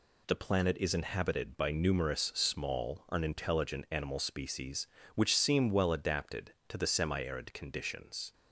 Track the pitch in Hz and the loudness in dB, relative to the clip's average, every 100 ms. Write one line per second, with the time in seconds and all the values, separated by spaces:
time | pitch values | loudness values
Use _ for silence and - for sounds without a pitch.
0 | _ _ - 90 - 95 92 90 90 87 | _ _ -2 -2 2 4 4 2 0 0
1 | 80 95 82 - - - 73 78 90 92 | 0 -2 0 -2 -6 -4 -2 2 4 4
2 | 78 71 - - - - 73 127 117 64 | 2 0 -2 0 -2 0 -2 -2 -4 -6
3 | - 87 78 76 - 82 73 69 - 78 | -4 -2 0 -2 0 0 0 -4 -4 -4
4 | 71 69 - - 67 - 65 - - - | -4 -4 -4 -6 -8 -6 -6 -6 -8 -14
5 | - - 107 - - 143 120 98 90 80 | -6 2 4 4 4 4 6 4 4 2
6 | 78 73 - 57 - _ _ 95 90 - | 0 -2 -4 -10 -10 _ _ -4 0 2
7 | 80 71 64 67 - - 69 73 - - | 0 0 -4 -6 -8 -12 -8 -6 -6 -8
8 | - - - _ _ | -12 -12 -12 _ _